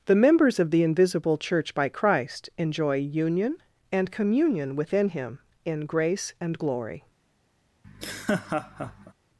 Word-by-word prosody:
The 195 - +6
members 270 - +6
of 170 -4 +2
the 165 - +5
invisible 165 -1 +3
church 155 0 -2
by 145 -1 +1
Christ 145 - 0
enjoy 155 -3 -1
union 160 - -1 0.3
and 190 -1 0
communion 210 - 0
within 195 +7 0
him 135 -7 -8 0.3
in 155 -2 -4
grace 160 +5 -1
and 165 -2 -5
glory. 125 -8 -5
165 Hz, 115 wpm, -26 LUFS, 150-195 Hz, 0.3 s, The